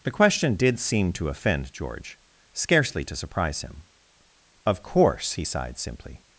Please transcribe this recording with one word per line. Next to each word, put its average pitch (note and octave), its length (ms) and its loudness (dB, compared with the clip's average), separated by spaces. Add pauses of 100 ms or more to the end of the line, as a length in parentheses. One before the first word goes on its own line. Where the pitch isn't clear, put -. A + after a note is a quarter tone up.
The C3+ 80 -4
question F3 440 4
did A#2+ 240 4
seem F#2+ 340 0
to E2+ 140 -4
offend C#2+ 440 -2
George, - 480 -12 (340)
scarcely C#3 520 2
to - 100 -10
surprise - 460 -4
him. - 220 -16 (840)
"Of G#3 180 0
course," - 500 2
he E2+ 120 -4
sighed B1+ 340 -8
simply. - 440 -12 (160)